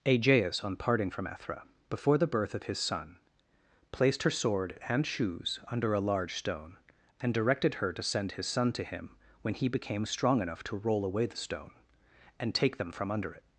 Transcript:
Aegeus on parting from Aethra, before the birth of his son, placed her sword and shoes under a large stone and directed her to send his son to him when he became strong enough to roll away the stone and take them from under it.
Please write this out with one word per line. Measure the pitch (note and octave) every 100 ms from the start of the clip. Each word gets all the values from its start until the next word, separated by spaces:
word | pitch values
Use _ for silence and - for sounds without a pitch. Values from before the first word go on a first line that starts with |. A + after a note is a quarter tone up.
Aegeus | - B2+ A#2+ C3+ F2+ -
on | G#2 F#2
parting | - A#2 F#2+
from | - F2
Aethra, | E2+ - D#2 - _ _
before | A#2+ - D3
the |
birth | E3 A2 G2+
of | G#2
his | - G2
son, | - F2 D#2 F2+ _ _ _ _ _ _ _
placed | - C3+ -
her | E3
sword | - B2 G2+ F#2 - -
and | B2 D#3
shoes | - G#2+ E2+ - - -
under | B2 A2+
a | G#2
large | G2+ G2 F2 -
stone | - D#2+ D#2 F#2 _ _ _ _
and | B2
directed | A2+ A2 C#3 D#3 -
her | F#2+
to | F2
send | - G#2+ G2
his | - -
son | - B2
to | A2+
him | F2+ F2 F2 - - _
when | A2+
he | G#2+ B2+
became | - - G#2 G#2+
strong | - B2+ C3
enough | F2 E2
to | - G#2
roll | A2+ G#2+
away | G2 G#2 A#2
the | -
stone | - D#2+ D#2 - _ _ _ _ - _
and | A#2
take | - C3+ -
them | F#2
from | - G2
under | G#2+ F2
it. | E2 _